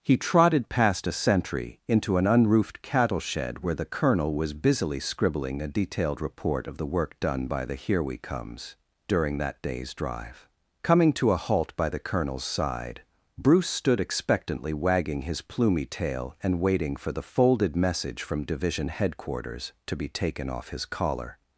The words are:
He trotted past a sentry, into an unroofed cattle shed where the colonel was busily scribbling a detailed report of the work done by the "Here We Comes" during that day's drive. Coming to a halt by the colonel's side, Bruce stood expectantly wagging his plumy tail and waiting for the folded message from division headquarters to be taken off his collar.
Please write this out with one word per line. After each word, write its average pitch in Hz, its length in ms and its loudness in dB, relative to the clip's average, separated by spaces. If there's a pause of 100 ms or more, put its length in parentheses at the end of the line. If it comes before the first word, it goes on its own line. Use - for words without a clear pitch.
He 131 140 4
trotted 165 500 4
past 107 380 2
a 87 60 0
sentry, 73 760 0
into 107 300 2
an 92 80 4
unroofed 110 560 4
cattle 117 380 0
shed - 420 -6
where 85 140 -2
the 78 100 -6
colonel 85 480 2
was 73 200 -2
busily 76 460 0
scribbling 71 640 -2
a 76 60 -4
detailed 78 540 -2
report 73 440 -4
of - 140 -10
the 78 100 -4
work 78 320 -2
done 65 280 -2
by 65 180 -4
the 65 100 -6
"Here 87 280 0
We 65 140 -4
Comes" 60 600 -10 (320)
during 76 300 2
that 71 220 -4
day's 64 320 -6
drive. 58 540 -8 (360)
Coming 165 300 6
to 113 200 2
a 87 40 4
halt 85 380 0
by 80 140 0
the 76 100 -4
colonel's 69 460 -4
side, 60 560 -4 (360)
Bruce 170 320 4
stood 123 300 2
expectantly 82 760 -2
wagging 78 500 0
his 78 180 -6
plumy 92 440 2
tail 65 560 -6
and 92 200 0
waiting 85 340 2
for - 160 -6
the 78 120 -6
folded 113 520 2
message 87 480 0
from 76 220 -4
division 80 420 -2
headquarters 64 840 -4 (140)
to - 100 -4
be 71 100 -4
taken 71 420 -4
off 60 200 -8
his - 160 -8
collar. 62 540 -4 (200)